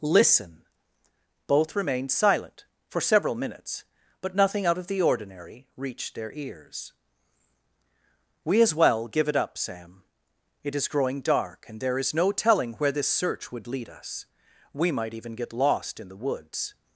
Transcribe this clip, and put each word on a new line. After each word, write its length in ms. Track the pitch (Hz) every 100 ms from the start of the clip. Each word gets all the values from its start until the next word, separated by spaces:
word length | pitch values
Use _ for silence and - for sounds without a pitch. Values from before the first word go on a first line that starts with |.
"Listen!" 600 | 147 185 - - 90 80 _ _ _ _ _ _ _ _
Both 300 | - 143 156
remained 360 | 202 175 127 131
silent 540 | - 208 151 85 - _ _ _
for 120 | 175
several 360 | - 214 156
minutes, 480 | 117 131 92 - - - _ _ _
but 140 | 185
nothing 320 | 180 196 208
out 140 | 185 170
of 80 | 180
the 120 | 196
ordinary 680 | 165 120 98 92 87 117 _ -
reached 380 | 135 - -
their 160 | 117 110
ears. 640 | 151 139 85 135 - - _ _ _ _ _ _ _ _ _ _ _ _ _ _ _
"We 200 | 151 208
as 100 | 226
well 340 | 156 151 113 117
give 220 | 151 151
it 60 |
up, 240 | 143 107 -
Sam. 440 | - 90 87 95 _ _ _ _ _ _
It 100 | 147
is 140 | 139 127
growing 340 | 147 131 139
dark 440 | 156 139 92 87 -
and 120 | 110
there 200 | 127 127
is 160 | 131
no 160 | 156 185
telling 420 | 202 226 196 120
where 180 | 113 143
this 160 | 139 135
search 440 | - 156 127 -
would 160 | 120 120
lead 220 | 131 110
us. 360 | 82 - - - _ _ _ _
We 180 | 139 175
might 220 | 131 113
even 220 | 113 117
get 180 | 113 120
lost 460 | 117 139 113 - -
in 100 | 95
the 80 | 98
woods." 560 | 131 98 80 - - _ _